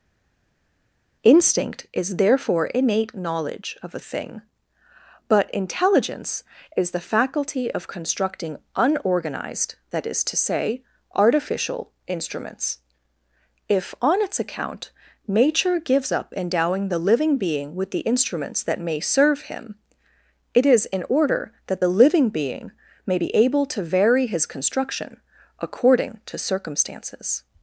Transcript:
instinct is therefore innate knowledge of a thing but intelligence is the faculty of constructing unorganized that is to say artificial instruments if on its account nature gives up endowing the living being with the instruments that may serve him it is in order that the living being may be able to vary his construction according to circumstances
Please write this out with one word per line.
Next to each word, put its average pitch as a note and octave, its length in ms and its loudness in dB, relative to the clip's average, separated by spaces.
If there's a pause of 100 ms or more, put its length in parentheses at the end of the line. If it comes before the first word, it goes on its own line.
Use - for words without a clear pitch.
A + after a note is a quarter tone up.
(1200)
instinct - 680 4
is F#3 240 -4
therefore F#3+ 520 2
innate A3 460 0
knowledge E3 680 -6
of F3 120 -12
a - 60 -8
thing - 420 -10 (880)
but G#3 260 2
intelligence G#3+ 920 0 (340)
is F3+ 140 -2
the E3+ 160 -6
faculty C4 640 -2
of - 160 -6
constructing F3 680 -6 (180)
unorganized F#3 1000 -2 (160)
that E3 140 -4
is - 180 -4
to - 120 -6
say F3+ 460 -2 (320)
artificial - 800 0 (160)
instruments - 720 -8 (920)
if F#3+ 340 0
on F4+ 200 2
its - 180 -4
account - 520 -8 (360)
nature D4+ 500 2
gives C4+ 340 0
up - 260 -4
endowing F3+ 500 -2
the F3 100 0
living A#3+ 400 2
being D3+ 380 -4
with F#3+ 160 -4
the F3+ 80 -2
instruments - 640 -2
that - 160 -4
may E3 200 -4
serve C#4+ 420 2
him - 340 -14 (800)
it C4+ 120 4
is C4 200 6
in F#3+ 220 -4
order C4+ 440 0 (140)
that F#3 160 -2
the F3+ 80 4
living B3 400 6
being D3+ 440 -4 (340)
may F#3 120 0
be - 200 -2
able C4 320 4
to G#3+ 140 -6
vary G#3 440 2
his G3+ 220 -4
construction - 680 -6 (420)
according - 680 2
to - 140 -10
circumstances - 1040 -6 (180)